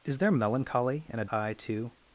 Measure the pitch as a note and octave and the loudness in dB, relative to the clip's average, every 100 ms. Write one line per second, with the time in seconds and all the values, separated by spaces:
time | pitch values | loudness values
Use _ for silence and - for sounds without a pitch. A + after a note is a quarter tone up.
0 | - C3+ G3+ D#3 G#2+ B2+ C3 B2 B2+ D3 | -4 2 4 4 4 2 0 0 0 -2
1 | D#3 A#2 G#2 A2 G#2+ A2 - A2 A#2+ _ | -6 -6 -2 -2 -2 -6 -4 -4 -4 _
2 | _ | _